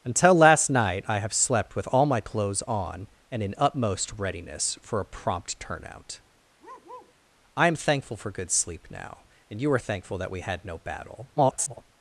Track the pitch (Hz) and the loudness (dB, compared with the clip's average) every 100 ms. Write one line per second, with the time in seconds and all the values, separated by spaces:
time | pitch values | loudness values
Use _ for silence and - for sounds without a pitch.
0 | 127 120 180 180 156 156 - 131 104 92 | -2 6 8 10 10 8 6 2 2 0
1 | - 107 101 - - 117 - - - 131 | -2 -2 0 0 2 2 0 -6 0 4
2 | 147 120 - 107 101 101 - 107 85 85 | 4 2 -2 -2 -2 -2 -2 -4 -4 -8
3 | 107 _ _ 120 98 - 143 143 110 92 | -14 _ _ -6 -4 0 0 2 -2 -2
4 | - 107 98 90 80 76 - - - 107 | -6 -4 -6 -6 -12 -6 -4 -6 -4 -4
5 | 90 - - 90 - - - 85 - - | -4 -4 -4 -4 -6 -12 -10 -12 -12 -18
6 | - - _ _ _ _ 381 508 359 494 | -18 -18 _ _ _ _ -20 -20 -18 -20
7 | - _ _ _ _ - 170 160 - 143 | -20 _ _ _ _ 0 0 2 -2 -2
8 | - 113 104 95 92 - - 82 - 95 | -4 -10 -10 -10 -4 -4 -4 -10 -16 -16
9 | - - _ _ _ 107 147 127 - 101 | -16 -18 _ _ _ -6 0 0 -2 -8
10 | - 95 92 92 85 90 90 82 - 80 | -6 -8 -6 -8 -8 -8 -8 -12 -10 -12
11 | - - 131 - 131 - - - _ _ | -12 -16 -8 2 2 2 -8 -8 _ _